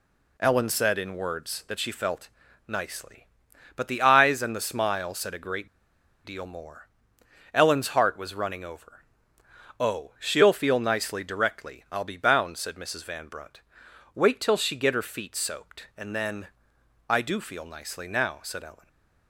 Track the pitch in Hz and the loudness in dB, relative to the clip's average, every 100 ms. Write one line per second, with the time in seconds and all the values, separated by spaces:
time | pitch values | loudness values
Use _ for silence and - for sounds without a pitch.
0 | _ _ _ _ 131 123 117 - 113 98 | _ _ _ _ 2 4 2 2 2 2
1 | 95 92 92 82 78 - - 107 117 - | -2 -6 -4 -6 -8 -12 -8 -6 -6 -4
2 | 98 85 - _ _ _ - 107 87 - | -4 -4 -10 _ _ _ -8 -6 -6 -10
3 | - - _ _ _ _ - - - 123 | -14 -20 _ _ _ _ -18 -10 -6 2
4 | 131 135 139 131 120 110 - 120 110 98 | 8 10 8 4 -2 -4 -4 0 0 0
5 | 90 90 98 87 92 95 101 _ _ _ | -4 -6 -8 -8 -6 -6 -8 _ _ _
6 | _ _ - 95 92 87 78 76 - _ | _ _ -14 -10 -10 -10 -14 -18 -20 _
7 | _ _ _ - - - 156 143 127 135 | _ _ _ -20 -4 4 4 4 2 2
8 | 107 92 95 98 101 92 87 82 - - | 2 0 -10 -6 -6 -6 -12 -14 -18 -20
9 | _ _ _ _ _ - - - 120 92 | _ _ _ _ _ -20 -20 -2 0 0
10 | 71 _ - 147 202 - 139 127 113 110 | -8 _ -2 8 8 8 2 2 2 0
11 | - 101 90 98 110 - - - _ 101 | -2 -8 -8 0 -2 -2 -16 -18 _ -8
12 | 101 90 123 135 92 82 90 85 87 82 | -8 0 4 4 2 -6 -8 -8 -10 -10
13 | 85 82 78 76 73 - _ - - - | -10 -10 -10 -14 -16 -20 _ -20 -20 -20
14 | - - 185 247 - 214 - 135 135 123 | -18 2 2 4 0 2 0 0 0 0
15 | - - 98 - - 76 - - - - | -4 -12 -10 -6 -6 -6 -14 -20 -20 -14
16 | 104 107 107 104 98 _ _ _ _ _ | -6 -4 -4 -6 -14 _ _ _ _ _
17 | _ 117 120 202 - 87 80 78 73 - | _ -2 0 -6 -6 -12 -12 -14 -14 -12
18 | 87 113 117 71 - 92 80 - _ _ | -4 -2 -2 -4 -12 -12 -12 -20 _ _
19 | _ _ | _ _